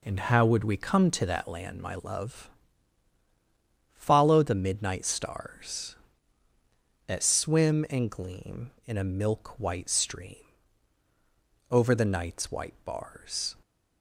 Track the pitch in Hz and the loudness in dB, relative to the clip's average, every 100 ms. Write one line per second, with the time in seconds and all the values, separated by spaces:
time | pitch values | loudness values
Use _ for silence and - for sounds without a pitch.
0 | 110 95 - 120 117 117 107 101 - 196 | -4 -4 2 4 6 4 2 -2 2 4
1 | 180 - 90 87 - 85 92 92 90 90 | 4 2 -2 -2 -4 -8 -8 -10 -10 -10
2 | 98 98 107 - - _ _ _ _ _ | -8 -8 -8 -12 -20 _ _ _ _ _
3 | _ _ _ _ _ _ _ _ _ _ | _ _ _ _ _ _ _ _ _ _
4 | - 143 147 156 147 101 95 98 101 95 | 4 6 8 6 4 0 0 -2 -4 -4
5 | - - - - - - - - - - | -4 -4 -6 -8 -14 -16 -12 -10 -10 -16
6 | _ _ _ _ _ _ _ _ _ _ | _ _ _ _ _ _ _ _ _ _
7 | - 92 - - - 160 156 151 151 135 | -8 -2 0 0 2 4 4 2 0 -2
8 | 117 - 90 92 - 98 123 _ - 107 | -2 -4 -10 -10 -12 -12 -12 _ -6 -2
9 | 98 95 107 107 - - 92 90 - - | -2 0 0 -2 -6 -6 -4 -4 -2 -2
10 | - - 95 - - _ _ _ _ _ | -2 -6 -12 -18 -20 _ _ _ _ _
11 | _ _ _ _ _ _ _ 123 117 113 | _ _ _ _ _ _ _ 4 6 4
12 | 110 92 85 - - - - _ - - | 2 0 -4 -6 -6 -6 -8 _ -10 -8
13 | - - - - - - _ _ _ _ | -10 -16 -10 -6 -6 -10 _ _ _ _